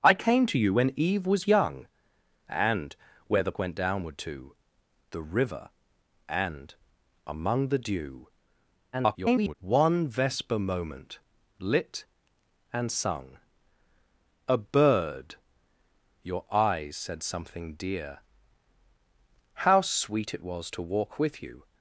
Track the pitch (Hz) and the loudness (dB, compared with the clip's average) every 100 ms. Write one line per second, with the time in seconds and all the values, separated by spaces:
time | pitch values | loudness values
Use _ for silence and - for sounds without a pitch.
0 | 151 190 - 247 247 123 104 104 131 - | 8 6 4 4 4 4 4 4 2 2
1 | 165 202 185 196 - 208 104 67 - _ | 0 0 0 0 4 4 2 -4 -16 _
2 | _ _ _ _ - 78 107 104 71 - | _ _ _ _ -8 0 2 2 -4 -12
3 | - _ _ 101 92 - 92 85 92 98 | -20 _ _ 6 6 6 -4 0 -2 -2
4 | 82 71 80 71 65 _ _ _ _ _ | -6 -8 -10 -10 -14 _ _ _ _ _
5 | _ 85 78 101 131 69 - _ _ _ | _ -10 -4 -2 -2 -4 -14 _ _ _
6 | _ _ - 82 95 76 69 - _ _ | _ _ -6 -2 -2 -6 -16 -20 _ _
7 | _ _ - 76 90 123 135 135 120 95 | _ _ -12 -4 -2 0 0 -2 -2 -4
8 | 71 64 64 _ _ _ _ _ _ 127 | -4 -14 -20 _ _ _ _ _ _ -2
9 | 113 - 101 123 208 73 90 127 160 175 | -2 0 0 0 0 -6 0 2 4 2
10 | 156 113 131 - - 110 95 90 82 67 | 0 0 -2 -2 -4 -2 -2 -4 -4 -10
11 | - - _ _ _ _ 92 135 - - | -16 -20 _ _ _ _ -2 -2 -2 -14
12 | - _ _ _ _ _ _ 120 120 - | -16 _ _ _ _ _ _ -6 -4 -4
13 | 104 78 65 67 _ _ _ _ _ _ | -4 -4 -10 -20 _ _ _ _ _ _
14 | _ _ _ _ - 123 104 135 147 107 | _ _ _ _ -2 -2 2 4 4 4
15 | 80 67 65 - _ _ _ _ _ _ | 0 -8 -14 -20 _ _ _ _ _ _
16 | _ _ 87 90 - 107 110 85 73 - | _ _ -8 -8 -2 2 2 0 -6 -10
17 | - 80 - 87 85 85 82 76 92 95 | -10 -8 -8 -8 -8 -10 -10 -8 -6 -6
18 | 73 69 _ _ _ _ _ _ _ _ | -8 -14 _ _ _ _ _ _ _ _
19 | _ _ _ _ _ - 185 190 185 - | _ _ _ _ _ 0 4 4 4 -4
20 | - 107 104 - 87 87 85 - 85 101 | -2 -4 -4 -8 -8 -8 -8 -10 -2 -2
21 | 107 - 151 - 64 60 _ _ | -2 -2 -4 -4 -16 -16 _ _